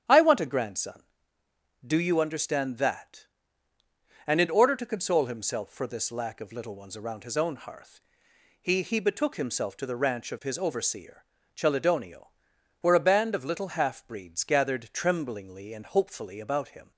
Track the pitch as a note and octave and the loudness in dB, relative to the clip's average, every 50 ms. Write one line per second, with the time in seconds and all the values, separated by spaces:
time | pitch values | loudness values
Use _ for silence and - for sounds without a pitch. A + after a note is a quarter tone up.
0 | _ - B3+ D#4 D#4+ D#4+ C#4+ G#3+ E3 B2+ C3+ C3 A2+ G#2 F#2 - - G2 - - | _ 8 8 8 10 8 6 4 2 0 0 0 -2 -2 -4 -8 -8 -8 -12 -16
1 | _ _ _ _ _ _ _ _ _ _ _ _ _ _ _ _ - A#2+ D3+ E3 | _ _ _ _ _ _ _ _ _ _ _ _ _ _ _ _ -4 0 0 2
2 | F3 F3 F3 D#3+ D#3 D#3 D#3+ D3 - - D#3 C#3+ C3+ C3+ B2 A2+ C3+ B2+ - - | 2 2 2 2 2 0 -2 -6 -4 -2 -2 -2 0 -2 -2 0 0 0 0 -2
3 | - _ - - - _ _ _ _ _ _ _ _ _ _ _ _ _ _ _ | -12 _ -20 -20 -20 _ _ _ _ _ _ _ _ _ _ _ _ _ _ _
4 | _ _ _ - - - D3+ E3 F3 E3+ D#3+ G3+ A3+ B3+ C#4 - B3 - A#3 F#3+ | _ _ _ -12 -2 0 2 2 2 2 6 4 6 6 4 -4 -4 -8 -6 -6
5 | - - F3+ D#3+ C#3 B2 A#2+ A2+ G#2 - B2+ A2+ G2+ - - - C3+ A2+ A#2+ A2 | -2 2 2 2 2 0 -4 -6 -6 -4 -4 -4 -6 -8 -8 -8 -8 -6 -4 -6
6 | - - A#2+ A#2+ A#2 A2+ G#2 - A2 G2 A2 A#2+ A2 A#2+ G2+ G2 G2 G2 G2 A2 | -6 -6 -6 -6 -6 -6 -8 -10 -12 -10 -10 -10 -10 -10 -12 -12 -12 -12 -12 -8
7 | G#2 A2+ A2+ G#2 - A#2+ A2 D3+ D#3+ E3+ C#3+ - - - - - - - - - | -8 -8 -8 -8 -10 -4 -2 0 0 0 -4 -8 -12 -14 -14 -16 -20 -20 -20 -20
8 | _ _ _ _ _ _ _ _ _ _ _ _ _ F3 F#3 F#3+ F3+ - A#3 A3 | _ _ _ _ _ _ _ _ _ _ _ _ _ -2 0 0 0 -2 -2 0
9 | F#3 G3+ G3 - D4 C#4+ - - C#3 A#2+ - - A#2+ G2+ - - C3+ B2 B2 A#2+ | 0 0 0 0 -2 -2 -2 -4 -4 -4 -2 -4 -4 -4 -4 -8 -6 -6 -2 0
10 | C#3+ C3+ B2 A#2+ - - C3 A2 - C3+ B2+ D#3 F#3+ E3 B2+ A#2+ G2+ - - G2+ | 0 0 0 -2 -6 -8 -10 -6 -6 -6 -4 -2 -2 -2 -2 -2 -4 -4 -4 -6
11 | D#2+ - - - _ _ _ _ _ _ _ - - D3+ C#3+ C3+ B2 F3 F3 C#3+ | -12 -16 -20 -20 _ _ _ _ _ _ _ 0 0 0 2 2 2 2 2 2
12 | G#2+ F2 D#2 C2 - _ _ _ _ _ _ _ _ _ _ _ - F3 F3 E3+ | -4 -10 -16 -18 -20 _ _ _ _ _ _ _ _ _ _ _ 4 4 4 6
13 | C#3+ F#3 F#3+ G#3 A3+ A3+ G3+ D3 B2 C#3 E3 - G3 F3+ - E3+ D3 C3 A#2+ - | 6 6 4 4 2 0 -2 -4 -2 -4 -4 -4 -6 -6 0 0 0 0 0 -6
14 | _ _ A#2+ G2+ F#2 F2 E2 - - - D3 C#3+ C#3 C3+ C3 B2+ A2+ - - - | _ _ -10 -10 -10 -8 -6 -6 0 2 4 4 4 2 -2 -4 -6 -10 -10 0
15 | - F3 F3+ E3+ D3 B2 A2+ G#2 F#2+ F#2+ F#2 G2 G2 G#2 A2 A2 G#2+ - - G3 | 0 0 0 0 -2 -4 -6 -8 -10 -12 -14 -14 -12 -12 -12 -12 -14 0 2 2
16 | F#3+ - - - A2+ F#2 F#2+ G#2 G#2+ G2 C#3 D3 - - - - - - _ | 2 2 -6 -10 -10 -8 -8 -10 -4 -2 -2 -2 -2 -6 -14 -20 -20 -20 _